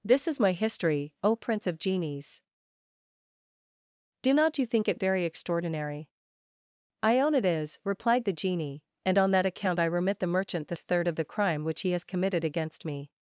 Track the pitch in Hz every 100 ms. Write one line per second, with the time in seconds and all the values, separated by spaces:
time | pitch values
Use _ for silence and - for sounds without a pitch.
0 | 196 277 - 285 202 180 220 - 170 147
1 | 143 _ 208 226 - 214 190 160 190 185
2 | 160 143 - - _ _ _ _ _ _
3 | _ _ _ _ _ _ _ _ _ _
4 | _ _ 254 285 311 294 240 226 214 -
5 | 190 190 170 - - 170 170 160 151 147
6 | 147 _ _ _ _ _ _ _ _ _
7 | 214 247 294 294 196 165 151 - 196 202
8 | 226 247 233 170 185 175 147 139 _ _
9 | 185 185 190 190 185 - 196 170 165 175
10 | 180 202 175 180 196 175 147 170 - 175
11 | 175 160 156 - 202 151 156 160 185 175
12 | - 180 185 160 156 165 156 - 160 143
13 | 143 _ _